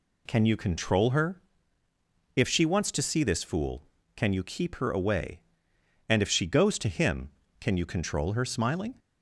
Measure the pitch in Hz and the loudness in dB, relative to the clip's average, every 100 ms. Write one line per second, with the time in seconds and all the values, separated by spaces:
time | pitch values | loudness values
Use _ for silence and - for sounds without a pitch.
0 | _ _ - 117 110 107 101 82 - 95 | _ _ 0 2 4 2 0 -2 2 4
1 | 117 143 160 196 _ _ _ _ _ _ | 4 2 0 -4 _ _ _ _ _ _
2 | _ _ _ - 123 - 160 196 202 - | _ _ _ 0 2 2 2 2 0 -4
3 | - 160 127 80 - 85 69 64 _ _ | -2 0 2 0 -2 -2 -2 -6 _ _
4 | _ - 107 95 92 - 175 - 127 95 | _ -2 0 0 -4 -6 -6 -4 -4 -2
5 | 92 95 - - _ _ _ _ _ _ | 0 0 -2 -12 _ _ _ _ _ _
6 | - 110 101 - 87 139 202 - 107 - | 0 2 2 0 2 2 2 0 -6 0
7 | 127 67 67 _ _ _ - 92 85 87 | 0 0 -8 _ _ _ -2 0 -2 -4
8 | 80 76 80 110 127 - 113 170 220 - | -2 -2 -2 -2 -4 -2 -2 -2 -6 -12
9 | _ _ | _ _